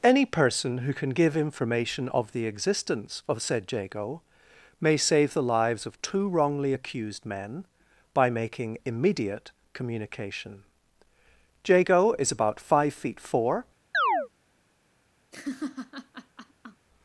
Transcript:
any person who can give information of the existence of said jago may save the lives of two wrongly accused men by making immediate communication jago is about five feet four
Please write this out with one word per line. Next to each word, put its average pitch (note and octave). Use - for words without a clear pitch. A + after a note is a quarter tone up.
any C4
person B2+
who C3
can C3+
give D#3+
information B2+
of A#2+
the A#2
existence A2
of C#3
said A2+
jago G#2+
may D#3
save D3
the D3+
lives A#2
of -
two G3
wrongly C#3+
accused A#2
men G#2+
by C3
making A2+
immediate A#2
communication G#2
jago F#3
is -
about G#2+
five D3
feet -
four C#3